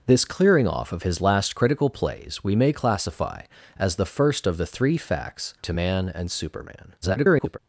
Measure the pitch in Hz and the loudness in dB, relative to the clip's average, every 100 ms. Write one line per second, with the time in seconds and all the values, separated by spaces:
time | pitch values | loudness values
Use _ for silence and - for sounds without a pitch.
0 | - 127 - - 196 175 104 62 - 87 | 6 4 4 2 4 6 2 -2 -6 -4
1 | 92 82 92 98 - - 123 147 143 - | -2 2 2 2 0 0 0 2 0 0
2 | 76 - - - 98 104 135 147 120 101 | -4 -4 -12 -6 0 4 4 2 0 0
3 | - - 82 - - - - - 95 85 | -4 -6 -8 -8 -18 -20 -20 -2 -2 0
4 | - - 147 139 98 85 85 - 135 165 | -4 2 0 2 -2 -2 -6 0 0 0
5 | - 76 - - - - - 85 90 95 | -2 -6 -6 -12 -14 -10 -4 -2 0 0
6 | 92 87 87 - 80 - - - - - | -2 -4 -6 -6 -8 -8 -16 -20 -20 -6
7 | - - 151 151 107 - | -2 0 2 2 0 -8